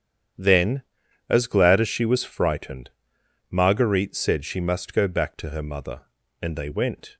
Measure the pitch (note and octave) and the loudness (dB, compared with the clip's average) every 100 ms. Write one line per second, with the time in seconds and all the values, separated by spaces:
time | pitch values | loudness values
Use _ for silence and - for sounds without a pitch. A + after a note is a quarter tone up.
0 | _ _ _ - G2 F2+ F#2 C3+ _ _ | _ _ _ -4 4 4 4 -2 _ _
1 | _ _ _ A#2+ A#2+ G2+ F2 G2 A2+ - | _ _ _ 0 2 4 6 6 2 -2
2 | A2+ B2 - - E2+ D2+ - C2 C2 _ | -2 -2 -4 -2 -2 -2 -8 -14 -16 _
3 | _ _ _ _ _ F2+ F#2 G#2+ A#2 F#2+ | _ _ _ _ _ 0 2 2 2 2
4 | G2 - - D#2+ - F#2+ F2 F2+ - - | -2 -4 -2 -2 -2 -4 -2 -4 -2 0
5 | G2+ F2 D2+ - D2+ D2+ D2+ C#2+ - B1 | 0 -2 -4 -6 -8 -8 -8 -8 -10 -14
6 | _ _ _ _ E2+ D2+ D2 D2+ B2 - | _ _ _ _ -8 -6 -6 -4 -4 -6
7 | - | -16